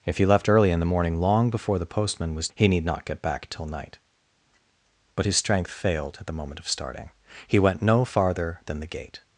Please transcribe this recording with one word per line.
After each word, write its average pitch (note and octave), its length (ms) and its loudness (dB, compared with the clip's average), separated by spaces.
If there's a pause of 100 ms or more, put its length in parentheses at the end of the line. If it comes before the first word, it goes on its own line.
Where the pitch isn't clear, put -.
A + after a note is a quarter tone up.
If F2 120 -2
he G2 80 4
left G2+ 240 4
early G#2 220 6
in E2+ 80 2
the E2+ 60 0
morning F2 340 0
long G#2+ 300 2
before G#2+ 280 -2
the F2 80 -2
postman E2+ 500 -4
was - 180 -6
he G#2+ 140 4
need F2 160 2
not E2 200 -4
get - 180 -8
back D2+ 280 -6
till E2 160 -10
night. D2+ 320 -12 (1160)
But F#2+ 120 -2
his G2 120 -2
strength F#2+ 340 -2
failed D2+ 500 -4
at - 60 -14
the D#2+ 60 -10
moment D2+ 280 -10
of - 80 -12
starting. - 420 -10 (360)
He G#2+ 120 2
went F#2+ 240 4
no A2+ 220 4
farther F2+ 600 -2
than D2+ 140 -6
the D#2 60 -10
gate. - 340 -14 (180)